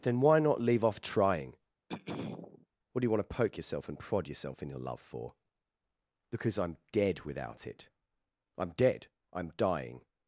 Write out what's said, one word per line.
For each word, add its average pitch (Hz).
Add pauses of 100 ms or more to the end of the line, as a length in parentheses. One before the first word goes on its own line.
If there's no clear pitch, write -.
"Then 123
why 156
not 151
leave 117
off 110
trying! 87 (1400)
What 127
do 127
you 113
want 107
to -
poke 113
yourself 76
and 76
prod 92
yourself 69
in 76
your 67
love, 62
for?" 60 (960)
"Because 110
I'm 85 (160)
DEAD 101
without 65
it. - (680)
I'm 90
dead. 120 (240)
I'm 87
dying." 71 (220)